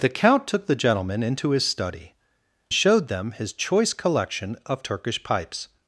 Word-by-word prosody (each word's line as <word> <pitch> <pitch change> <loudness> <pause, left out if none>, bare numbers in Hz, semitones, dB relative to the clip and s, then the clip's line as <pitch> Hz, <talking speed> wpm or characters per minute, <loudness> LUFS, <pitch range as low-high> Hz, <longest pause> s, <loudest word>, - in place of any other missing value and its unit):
The 130 - +4
count 265 - +4
took 205 -1 -2
the 145 - +2
gentlemen 110 -4 0
into 135 +6 -1
his 135 -1 +3
study 95 -9 -3 0.6
showed 210 - +5
them 105 +3 -5
his 110 -4 -7
choice 210 +4 +2
collection 115 - -2
of - - -4
Turkish - - -4
pipes. - - -4
130 Hz, 165 wpm, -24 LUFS, -, 0.6 s, showed